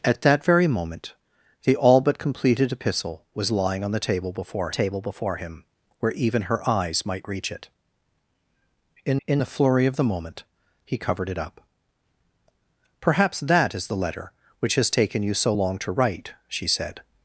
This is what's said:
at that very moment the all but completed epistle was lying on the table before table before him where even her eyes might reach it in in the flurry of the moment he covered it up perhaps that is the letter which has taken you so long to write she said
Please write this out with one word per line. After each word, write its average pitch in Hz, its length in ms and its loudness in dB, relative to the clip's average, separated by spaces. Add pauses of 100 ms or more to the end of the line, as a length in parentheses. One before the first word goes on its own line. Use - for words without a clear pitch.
at 127 180 0
that 143 220 4
very 175 240 4
moment 85 460 -4 (500)
the 131 120 4
all 131 260 6
but 135 160 0
completed 131 540 0
epistle 92 520 -4 (120)
was 104 160 -2
lying 98 320 0
on 101 80 -2
the 107 80 -2
table 92 340 -2
before 92 380 -6
table 98 320 -2
before 98 360 -6
him 82 280 -12 (360)
where 110 120 0
even 113 300 0
her 113 260 -2
eyes 92 380 0
might 92 220 -6
reach 98 240 -6
it - 160 -14 (1400)
in 135 220 0
in 143 140 2
the 131 120 -2
flurry 131 340 4
of 131 120 0
the 143 80 2
moment 87 400 -4 (400)
he - 120 -4
covered 90 320 -2
it 90 100 -4
up - 280 -10 (1300)
perhaps 175 400 2
that 147 340 2
is 92 140 -6
the 101 80 -2
letter 87 340 -4 (300)
which - 160 0
has 123 120 2
taken 107 360 0
you 101 100 -2
so - 180 0
long 95 280 0
to - 120 -6
write 107 420 -2 (140)
she - 200 -8
said - 340 -6 (220)